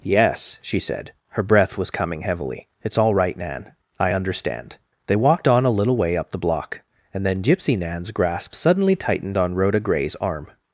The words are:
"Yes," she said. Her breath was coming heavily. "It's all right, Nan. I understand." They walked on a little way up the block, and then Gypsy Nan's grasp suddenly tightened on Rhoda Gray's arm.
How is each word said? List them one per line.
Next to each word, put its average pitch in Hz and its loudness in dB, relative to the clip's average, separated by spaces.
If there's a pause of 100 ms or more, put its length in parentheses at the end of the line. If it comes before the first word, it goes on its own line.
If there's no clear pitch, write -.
"Yes," 101 2
she - -2
said. - -6 (180)
Her - -4
breath 104 4
was 92 -4
coming 82 -4
heavily. 85 -6 (160)
"It's - -2
all 110 4
right, 92 2
Nan. 73 -8 (280)
I 95 2
understand." 87 -4 (320)
They 104 4
walked 139 2
on 127 4
a 127 4
little 110 2
way 87 0
up 78 -4
the 95 -8
block, 82 -4 (320)
and 98 -4
then 95 0
Gypsy 123 2
Nan's 87 -6
grasp 87 -2
suddenly 190 2
tightened 98 -2
on 90 0
Rhoda 98 2
Gray's 78 -2
arm. 80 -6 (240)